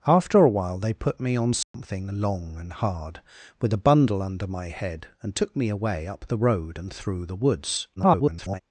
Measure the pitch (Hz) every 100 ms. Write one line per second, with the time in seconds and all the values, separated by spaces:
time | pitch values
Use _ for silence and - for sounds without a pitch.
0 | - 175 - 208 147 101 90 92 110 110
1 | 147 - 127 123 117 120 - - - 95
2 | 95 101 101 95 82 82 85 - 110 87
3 | 78 82 _ - - _ 117 104 139 147
4 | 131 98 95 92 95 92 87 82 95 82
5 | - _ 107 - 208 - 117 101 107 82
6 | 82 101 - 113 120 101 80 82 92 -
7 | - 90 87 92 135 90 - - - -
8 | 185 165 147 160 95 95 _